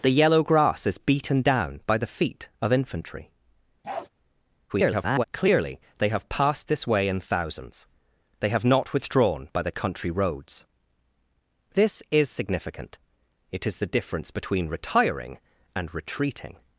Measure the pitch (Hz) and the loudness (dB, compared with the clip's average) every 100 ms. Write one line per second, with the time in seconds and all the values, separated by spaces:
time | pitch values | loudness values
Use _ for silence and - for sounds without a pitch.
0 | 135 135 156 160 151 156 139 - 104 90 | 4 6 6 6 6 4 4 2 -2 0
1 | - 139 - 139 127 127 78 71 - 110 | 0 0 2 2 2 2 -2 -4 -2 0
2 | 113 - 160 - - _ 110 127 131 85 | -2 -2 -4 -4 -16 _ 0 2 0 -6
3 | - - 73 _ _ _ _ _ - - | -8 -14 -16 _ _ _ _ _ -10 -10
4 | - _ _ _ _ _ _ 101 113 104 | -12 _ _ _ _ _ _ 0 2 0
5 | 92 131 117 - 190 160 73 65 _ _ | 0 -2 -2 0 2 2 0 -8 _ _
6 | 107 107 - - 143 151 - 147 - 104 | -2 -2 -4 0 0 0 -2 -4 0 2
7 | 98 95 - 90 82 76 64 - - _ | 2 -2 -2 -2 -2 -8 -10 -14 -16 _
8 | _ _ _ _ 107 113 120 131 - 139 | _ _ _ _ -2 0 2 2 2 -4
9 | - 135 110 73 71 87 85 - 101 87 | 0 2 2 0 -4 -4 -4 -4 -4 -4
10 | 90 85 95 69 69 - - _ _ _ | -4 0 0 -2 -8 -10 -10 _ _ _
11 | _ _ _ _ _ _ _ - 214 - | _ _ _ _ _ _ _ 2 2 2
12 | - 151 143 - 98 90 - - 62 - | 2 2 2 0 0 -2 -4 -10 -14 -16
13 | _ _ _ _ _ 92 110 - 95 120 | _ _ _ _ _ -4 -4 -2 -2 -2
14 | - 82 73 - - 95 82 80 - 233 | -2 -6 -6 -8 -2 -2 0 -4 -2 0
15 | 202 71 62 65 _ _ _ 95 85 80 | 0 -2 -10 -16 _ _ _ -8 -6 -8
16 | - - 143 - - - _ | -8 -4 -4 -4 -14 -18 _